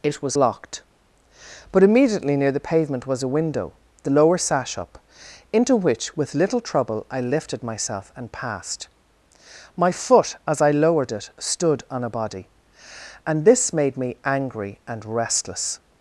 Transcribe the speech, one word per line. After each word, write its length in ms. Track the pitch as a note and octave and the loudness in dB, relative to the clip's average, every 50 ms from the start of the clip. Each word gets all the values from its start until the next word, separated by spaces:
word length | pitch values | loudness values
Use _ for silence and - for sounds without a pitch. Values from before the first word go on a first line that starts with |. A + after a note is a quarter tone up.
| - | -2
It 160 | D3 C#3+ - | -4 -4 -4
was 200 | - C3+ A#2+ | -6 -4 0
locked: 480 | C#3+ C3+ A#2 G2+ - - _ - - _ _ _ _ _ _ _ _ _ _ _ - - - - - - - | 2 2 2 0 -4 -14 _ -18 -18 _ _ _ _ _ _ _ _ _ _ _ -20 -20 -20 -20 -20 -18 -2
but 100 | - F#3+ | 4 6
immediately 540 | F#3+ G3 A3 B3 C#4+ B3 G#3 F3 - C#3+ C#3+ | 6 8 8 6 6 4 2 -2 0 0 0
near 160 | C#3 C#3 C#3 | 2 2 2
the 80 | C3 C#3 | 0 -2
pavement 480 | - - E3 D#3+ D#3+ C#3+ C#3 B2 A#2 C3 | -4 0 0 0 2 0 -4 -6 -4 -4
was 160 | C3+ A#2+ C3+ | -4 -4 -2
a 100 | B2+ C3 | -2 -2
window, 400 | D#3 D#3+ D#3+ C#3 B2 F#2 D2+ _ _ _ _ _ _ _ | -2 -2 -2 -2 -4 -6 -6 _ _ _ _ _ _ _
the 80 | C#3 | 2
lower 260 | C#3 D3 D3+ D#3+ F3+ E3+ | 6 6 6 6 6 2
sash 400 | - - D#3+ C3+ A#2+ - - - | 0 -2 -2 -2 -2 -4 -8 -10
up, 220 | F2 _ _ - _ _ _ - - - - - _ _ | -10 _ _ -20 _ _ _ -20 -20 -20 -20 -20 _ _
into 220 | - A3 B3 - C4 | 0 2 4 4 2
which, 420 | A3 F3+ D#3 A#2 - - - - | 4 4 2 0 0 -4 -8 -4
with 200 | D#3 C#3+ - - | -4 -4 -2 0
little 240 | C#3+ F3+ F#3 B3+ A#3+ | 0 0 0 0 -4
trouble, 480 | A#3 - - D3 B2+ - A2 G#2+ - _ | -4 0 -2 0 0 0 -4 -8 -6 _
I 100 | C3 C3 | -8 -6
lifted 440 | B2 B2 C#3 D#3 - - - A2+ - | -2 -2 -2 -2 -2 -6 -10 -8 -8
myself 480 | A2+ A2 G#2 - - A2 G2 G2 - _ | -10 -8 -8 -8 -6 -8 -10 -10 -12 _
and 140 | B2 B2 G#2+ | -16 -16 -14
passed. 580 | - - C3+ A#2+ G#2+ F#2 - - - - - _ _ _ _ _ _ _ _ _ _ _ _ - - - - - _ | -12 -10 -8 -8 -8 -10 -10 -12 -12 -12 -14 _ _ _ _ _ _ _ _ _ _ _ _ -20 -20 -20 -20 -16 _
My 140 | - F3 F#3 | 0 0 0
foot, 460 | F3 - - - B3+ A3 - - - - _ | 0 -2 2 4 4 4 4 2 -8 -10 _
as 160 | - D#3 - | -4 0 2
I 80 | D3+ D3 | 2 2
lowered 400 | D3 D3 D3+ E3 E3+ D3+ C3 A#2+ | 4 4 2 2 2 2 0 -2
it, 220 | A2+ G2+ - - _ - | -6 -10 -10 -12 _ -10
stood 420 | - - - _ F3+ E3 D3 A#2+ - _ | -8 -8 -4 _ 0 0 0 0 -4 _
on 140 | C3+ B2 B2 | -8 -6 -6
a 60 | A2+ | -6
body: 420 | A2 A#2 A2 G#2 - F#2+ F#2 _ _ _ _ _ _ _ - - - - - - - - _ | -6 -6 -6 -6 -8 -12 -16 _ _ _ _ _ _ _ -20 -20 -20 -20 -20 -20 -20 -12 _
and 220 | - D#3 D#3 D3+ | -4 -2 4 6
this 260 | G#3 B3+ B3 - - | 6 6 6 2 -2
made 240 | - D#3 D3 C3+ B2 | 0 0 0 0 0
me 220 | B2+ B2+ B2 B2 _ | -4 -6 -6 -8 _
angry 600 | - C#3+ C#3 C3+ C#3 B2+ A#2 A2 G2+ G2+ G2 _ _ | -4 -2 -2 -2 -4 -6 -6 -8 -8 -8 -10 _ _
and 160 | - A#2+ A2 | -12 -10 -10
restless. 800 | G#2 G#2+ A2+ A#2 A2+ A2+ - - - - G2 - - - - - _ _ _ _ | -8 -6 -4 -4 -2 -2 -4 -4 -4 -6 -10 -8 -8 -8 -8 -12 _ _ _ _